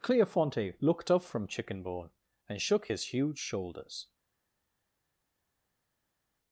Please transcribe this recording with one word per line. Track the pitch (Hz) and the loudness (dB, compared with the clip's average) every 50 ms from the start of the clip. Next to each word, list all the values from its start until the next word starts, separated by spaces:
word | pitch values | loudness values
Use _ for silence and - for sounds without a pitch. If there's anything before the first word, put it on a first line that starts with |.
Cleofonte | - - 254 240 202 - - 185 156 143 - 120 104 92 - _ | 2 4 6 6 4 4 4 2 2 2 2 0 -2 -2 -2 _
looked | 135 151 175 - - - | 2 2 2 2 2 2
up | 180 180 | 2 2
from | - - - 117 101 | 2 -2 -6 -6 -4
chicken | - - - 113 - 101 95 90 | -4 -6 -8 -6 -6 -8 -6 -6
bone | 92 90 90 85 82 _ _ _ _ _ _ _ - | -6 -6 -6 -8 -12 _ _ _ _ _ _ _ -10
and | 104 98 | -6 -4
shook | - - 208 214 - | 2 2 2 2 2
his | - 107 92 - | -2 -4 -4 -4
huge | - - 123 139 151 147 - | -4 0 0 0 0 -2 -6
shoulders. | - - - 101 92 87 80 - - - - - - _ _ _ _ _ _ _ _ _ _ _ _ _ _ _ _ _ _ _ _ _ _ _ _ _ _ _ _ _ _ _ _ _ _ _ _ _ _ _ _ _ _ _ _ _ _ _ _ _ | -6 -4 -4 -4 -4 -6 -8 -12 -14 -12 -14 -14 -14 _ _ _ _ _ _ _ _ _ _ _ _ _ _ _ _ _ _ _ _ _ _ _ _ _ _ _ _ _ _ _ _ _ _ _ _ _ _ _ _ _ _ _ _ _ _ _ _ _